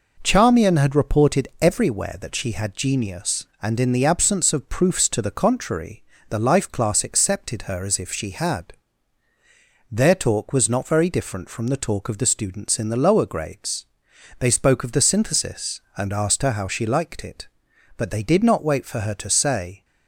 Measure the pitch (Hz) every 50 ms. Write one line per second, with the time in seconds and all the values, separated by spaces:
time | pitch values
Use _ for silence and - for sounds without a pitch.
0 | _ _ _ - - - - 185 220 247 240 240 220 190 175 151 139 139 139 147
1 | 131 - - 147 147 143 - 143 127 - _ - 160 175 - - 240 160 107 95
2 | 90 87 85 98 - - - - - 120 107 110 110 104 - - - 135 135 131
3 | 113 98 90 90 - - - - - _ _ _ - 107 113 113 127 127 123 123
4 | 131 151 180 - - - 208 185 - - - 139 - _ - - 180 185 165 -
5 | - - - 120 101 101 - - - 214 254 240 - - 107 82 80 90 107 -
6 | - _ - _ _ _ - 104 110 123 160 202 - - - - 117 107 101 -
7 | - - - - - - 196 196 _ - 120 104 - - 95 90 95 101 101 -
8 | 92 - - - - 101 87 - 160 175 143 90 85 - - _ _ _ _ _
9 | _ _ _ _ _ _ _ _ _ _ _ _ _ _ _ _ _ _ 113 104
10 | 131 160 185 - - 123 107 107 - - - 135 117 113 117 127 - - 160 160
11 | 170 185 - - - - - 92 87 - - - 113 135 143 - - - 104 98
12 | - - 107 98 - - - - 110 95 95 110 101 - - - 110 107 113 123
13 | 143 185 220 190 120 - - 82 78 85 85 _ - - - - - _ _ _
14 | _ _ _ - - - - - 127 123 - - - 139 131 - - 120 - 147
15 | - - - 208 220 - - - - - - - - - - - _ _ _ -
16 | 101 101 101 104 104 101 - - - 135 113 107 98 92 - - 120 107 123 160
17 | 170 _ - - - 92 - - - - _ _ _ _ _ _ _ _ - -
18 | 117 90 - 107 104 - 156 196 226 233 220 - - 151 143 127 - - - 120
19 | 98 107 104 - - 101 - - - 143 131 104 87 90 95 _ _ _ _ _
20 | _